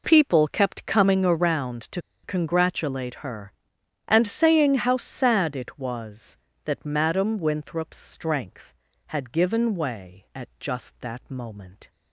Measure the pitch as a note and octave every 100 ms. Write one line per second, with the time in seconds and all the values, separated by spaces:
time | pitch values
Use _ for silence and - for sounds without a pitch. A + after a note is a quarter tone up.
0 | - D#4 D4 D#3+ D3+ - G3+ - - A3
1 | G3 F#3+ F#3 E3 E3+ D#3 B2+ A#2+ - -
2 | - _ - F#3 E3 F3 F3+ - D3 C3
3 | B2+ - C#3 A2 G2 _ _ _ _ _
4 | - A3 G#3+ - D#4+ D#4+ C#4+ C#4 A#3+ B3+
5 | - - B3+ A3 E3 C3+ B2 - C3 A#2+
6 | A2 G#2 - - _ _ - C#3+ D3+ D3
7 | D#3+ F3+ G#3 A3 D#3+ D3+ - E3 D#3+ -
8 | - - D#3+ D3 G2 - - _ _ _
9 | _ D3 B2 D#3+ F3+ A3+ A#3 F#3 C#3 A2
10 | F#2 F#2+ _ C3+ B2+ _ - B2 - _
11 | A#2+ A#2+ _ C3 A#2+ G2+ F#2+ F#2+ - _
12 | _